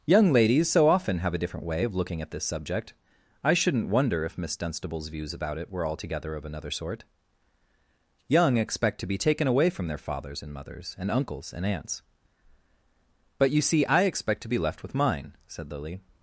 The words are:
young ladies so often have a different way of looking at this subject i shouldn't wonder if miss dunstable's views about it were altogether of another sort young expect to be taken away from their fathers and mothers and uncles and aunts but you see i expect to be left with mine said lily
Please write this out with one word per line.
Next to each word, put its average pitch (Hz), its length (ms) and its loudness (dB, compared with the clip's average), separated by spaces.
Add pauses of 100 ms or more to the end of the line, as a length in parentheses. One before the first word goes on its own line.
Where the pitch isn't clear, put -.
young 190 280 6
ladies 127 360 6
so 156 180 6
often 156 320 2
have 87 160 0
a - 20 0
different 82 280 -4
way 82 200 0
of 107 120 -2
looking 90 260 -2
at 78 100 -8
this 78 140 -6
subject 85 480 -4 (500)
i 151 100 4
shouldn't 127 360 2
wonder 98 360 2
if - 140 -6
miss 85 180 -6
dunstable's 80 520 -6
views 76 260 -8
about 76 240 -6
it 80 120 -8
were 87 160 -2
altogether 78 480 -6
of 76 100 -8
another 76 260 -8
sort 87 340 -8 (1200)
young 143 280 6
expect 110 440 0
to 95 60 -6
be 95 120 -2
taken 156 280 2
away 139 240 4
from 92 160 -6
their 76 120 -4
fathers 71 440 -8
and 73 100 -12
mothers 71 460 -12
and 92 120 -4
uncles 95 420 -4
and 90 140 -4
aunts - 360 -6 (1400)
but 139 120 4
you 147 100 4
see 151 260 2
i 160 160 4
expect - 400 -2
to 113 60 -10
be 117 100 0
left 80 240 -2
with - 120 -12
mine 85 420 -2 (120)
said 73 200 -10
lily 78 320 -8 (220)